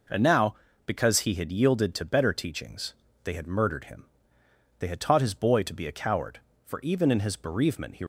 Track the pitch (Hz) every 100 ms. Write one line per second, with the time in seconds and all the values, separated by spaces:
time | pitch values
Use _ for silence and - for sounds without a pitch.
0 | _ 101 139 156 107 - _ _ - -
1 | 117 104 117 87 80 92 131 120 104 -
2 | 82 139 123 - 90 - - 53 - _
3 | _ _ - 82 80 95 107 139 - -
4 | - _ _ _ _ _ _ _ 90 85
5 | - 151 127 92 113 120 92 85 78 -
6 | 110 95 57 - _ _ - - 147 185
7 | 160 117 104 - 80 90 151 - 69 -